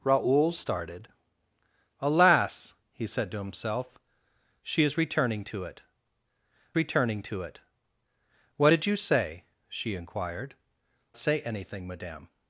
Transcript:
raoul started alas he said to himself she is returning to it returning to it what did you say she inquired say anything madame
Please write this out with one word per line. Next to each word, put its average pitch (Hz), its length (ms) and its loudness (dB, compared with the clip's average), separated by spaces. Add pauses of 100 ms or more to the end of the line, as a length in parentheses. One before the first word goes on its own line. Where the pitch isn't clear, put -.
raoul 135 480 4
started 90 580 -6 (880)
alas 151 720 4 (180)
he - 140 -6
said 104 260 -4
to 107 60 -6
himself 107 640 -6 (640)
she - 200 2
is 143 140 2
returning 127 480 0
to 95 180 -6
it 85 200 -12 (920)
returning 127 480 0
to 95 180 -6
it 82 200 -12 (960)
what 147 140 6
did 165 180 4
you 202 100 0
say 92 480 0 (240)
she - 260 -6
inquired 90 600 -6 (600)
say 156 260 0
anything 101 440 -6
madame 87 420 -10 (220)